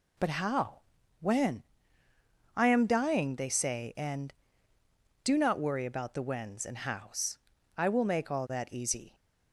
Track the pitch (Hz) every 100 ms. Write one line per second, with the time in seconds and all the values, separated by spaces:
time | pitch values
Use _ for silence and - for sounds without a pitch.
0 | _ _ 175 151 190 254 - - _ _
1 | _ _ 170 247 240 117 - _ _ _
2 | _ _ _ _ _ - 240 240 226 233
3 | 285 294 139 127 135 - 139 120 117 -
4 | 147 139 139 _ _ _ _ _ _ _
5 | _ _ - 294 277 196 151 135 123 127
6 | 123 - 127 123 107 101 - 120 - 104
7 | - - - - _ _ _ - 180 233
8 | 220 170 151 139 131 127 120 123 120 120
9 | 110 _ _ _ _